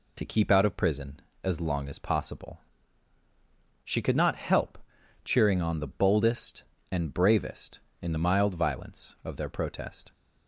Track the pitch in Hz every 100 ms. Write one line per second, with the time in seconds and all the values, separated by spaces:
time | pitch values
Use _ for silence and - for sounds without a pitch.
0 | _ - - 110 98 98 101 - 90 69
1 | 69 71 _ _ 95 80 82 71 69 -
2 | - 78 - - - - _ _ _ _
3 | _ _ _ _ _ _ _ _ - 120
4 | 120 127 170 - - 185 - - - _
5 | _ _ - 127 107 92 82 82 73 -
6 | 98 104 113 73 - - _ _ _ 90
7 | 80 80 95 110 - - - - _ _
8 | 87 80 87 95 104 87 80 67 - -
9 | - - 80 76 73 - 78 - 65 -
10 | - _ _ _